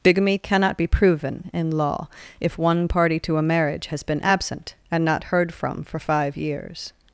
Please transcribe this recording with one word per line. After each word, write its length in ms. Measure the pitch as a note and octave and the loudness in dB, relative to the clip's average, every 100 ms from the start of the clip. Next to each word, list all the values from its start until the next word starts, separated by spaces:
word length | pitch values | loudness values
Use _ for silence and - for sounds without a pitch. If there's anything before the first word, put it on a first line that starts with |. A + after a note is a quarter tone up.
Bigamy 360 | - F#3 C#3 G2 | -2 0 0 -2
cannot 380 | - F#3+ G3 - | 0 0 0 0
be 100 | E3 | 0
proven 640 | - G3 D#3+ C3+ - F3 | 4 4 2 -4 -8 -6
in 240 | E3+ E3 D#3 | -4 -2 0
law 320 | D3 - - - - - | 0 -2 -8 -16 -20 -4
if 200 | E3+ - | -4 2
one 280 | E3 E3+ F3 | 2 4 2
party 320 | F3+ E3+ D#3+ | 4 4 2
to 180 | - D#3 | 0 2
a 40 | |
marriage 440 | D#3 E3 D3+ D#3 - | 4 4 2 -2 -6
has 160 | D3+ | -6
been 200 | - D3 | -2 0
absent 520 | - F#3+ - - - - _ | 2 2 0 -8 -10 -20 _
and 140 | E3+ | 0
not 200 | E3 D#3 | 2 2
heard 280 | - F3 E3+ | 2 0 0
from 320 | - C3+ - | -2 -4 -4
for 140 | C#3+ D#3+ | -8 -6
five 360 | - D3+ C#3+ | 0 0 0
years. 560 | D3 D3+ C#3+ - E3+ - _ _ | -2 -4 -4 -8 -12 -16 _ _